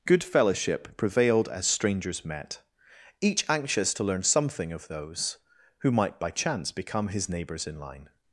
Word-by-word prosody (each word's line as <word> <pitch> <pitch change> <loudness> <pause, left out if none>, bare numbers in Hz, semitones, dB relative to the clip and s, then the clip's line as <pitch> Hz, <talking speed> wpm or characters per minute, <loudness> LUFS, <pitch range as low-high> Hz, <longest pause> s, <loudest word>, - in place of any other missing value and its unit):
Good 180 0 +6
fellowship - - +1
prevailed 110 +1 +4
as 95 0 -2
strangers 95 -3 +1
met, 75 -1 -9 0.6
each 200 -1 +3
anxious 150 -2 +2
to 105 - -2
learn 95 -1 -1
something 140 - +3
of 85 - -10
those 80 +2 -4 0.4
who 140 - +2
might 105 -5 +1
by - - -3
chance - - -1
become 105 -1 -4
his 100 -1 -3
neighbors 85 -2 -6
in 75 0 -10
line. 70 +1 -14
95 Hz, 160 wpm, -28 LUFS, 85-120 Hz, 0.6 s, Good